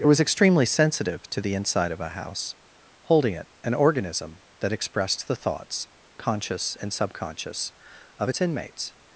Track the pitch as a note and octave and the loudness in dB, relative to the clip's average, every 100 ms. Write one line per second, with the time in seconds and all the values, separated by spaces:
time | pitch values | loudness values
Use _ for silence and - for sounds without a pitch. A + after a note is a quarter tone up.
0 | D3+ D3 D3+ - G3 F3 A#2+ - D#3 - | 8 6 4 4 6 6 4 4 2 2
1 | F#2 D#2+ - - G2+ G2 G2 G2 F2 E2 | -4 -4 -6 -4 -2 -2 0 0 0 -2
2 | D#2+ F#2 F2 F#2 - - _ _ _ _ | -6 -8 -10 -10 -10 -14 _ _ _ _
3 | - D#3+ B2+ E2 - _ B2 B2 D3 D3 | 2 4 4 -2 -10 _ -4 4 4 4
4 | F#2 E2 E2 E2 _ _ G2+ G#2 - G#2+ | -4 -8 -10 -16 _ _ -4 -2 -4 -2
5 | F#2+ - - B2 - D#2+ - - - _ | -2 -4 -4 -2 -2 -4 -8 -12 -12 _
6 | _ - - G#2 - F#2 - - G#2 - | _ -8 -4 -4 -4 -6 -6 -6 -8 -4
7 | G2 - E2 D#2 - - - _ - - | -4 -4 -10 -8 -10 -10 -10 _ -20 -20
8 | - - G#2+ - F3+ C3+ - - - _ | -20 -4 -4 0 -2 -2 -8 -12 -12 _
9 | _ | _